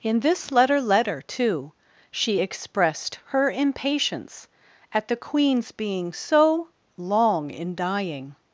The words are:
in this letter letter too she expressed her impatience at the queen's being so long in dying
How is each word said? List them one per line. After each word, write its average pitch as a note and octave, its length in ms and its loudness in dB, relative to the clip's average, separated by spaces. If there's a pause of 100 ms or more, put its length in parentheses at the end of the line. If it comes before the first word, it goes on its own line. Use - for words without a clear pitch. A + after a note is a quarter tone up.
in A3 180 2
this D#4+ 300 0
letter C4 300 4
letter G#3 400 0
too E3 520 -2 (360)
she G3+ 320 0
expressed - 880 -2
her C4+ 240 2
impatience C4+ 960 -2 (460)
at G#3+ 160 -2
the A#3 80 -2
queen's C#4 540 0
being F#3 420 -4
so D#4 560 2 (260)
long F#3 540 0
in E3+ 260 -8
dying F3 600 -4 (180)